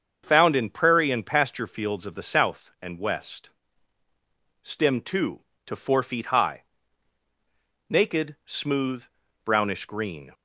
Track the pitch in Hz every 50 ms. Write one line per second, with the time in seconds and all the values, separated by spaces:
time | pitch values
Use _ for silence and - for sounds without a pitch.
0 | _ _ _ _ _ - 151 156 170 170 143 131 113 101 _ - - 165 165 165
1 | 156 139 127 117 - - - 147 143 - - - 117 - - - 107 104 104 92
2 | 95 101 85 95 92 - - 156 127 98 85 - - - _ _ - 90 87 85
3 | 98 107 90 73 - - - - - _ _ _ _ _ _ _ _ _ _ _
4 | _ _ _ _ _ _ _ _ _ _ _ _ _ - - - 160 143 131 117
5 | - - - 196 165 104 87 - _ _ _ _ _ - 113 - - - 135 135
6 | 123 - 127 120 110 - 127 123 101 80 71 - _ _ _ _ _ _ _ _
7 | _ _ _ _ _ _ _ _ _ _ _ _ _ _ _ _ _ _ - 170
8 | 214 214 - 160 156 143 147 _ _ - - - - 147 139 139 135 131 131 120
9 | - _ _ _ _ _ _ _ _ 110 110 107 104 101 95 - - - 104 104
10 | 110 101 85 73 69 69 76 _